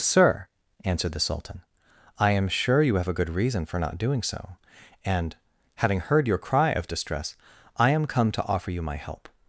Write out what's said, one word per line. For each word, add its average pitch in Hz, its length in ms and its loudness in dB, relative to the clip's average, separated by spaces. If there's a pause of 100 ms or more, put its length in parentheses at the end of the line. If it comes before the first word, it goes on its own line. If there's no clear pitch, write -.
"Sir," - 460 4 (360)
answered 90 280 0
the 82 80 -6
Sultan, - 420 -4 (560)
"I 104 140 4
am 98 160 2
sure 127 340 2
you 135 140 4
have 87 120 0
a 90 120 -2
good 87 100 0
reason 92 380 0
for - 120 -4
not 82 200 -4
doing 123 240 -2
so, - 340 -10 (480)
and 85 320 -2 (400)
having 101 240 2
heard 147 260 2
your 101 120 2
cry 151 320 2
of - 180 -2
distress, - 480 -6 (400)
I 120 140 4
am 151 160 0
come 117 260 2
to - 140 -4
offer 98 240 -2
you 87 100 -4
my 78 160 -4
help. - 320 -12 (220)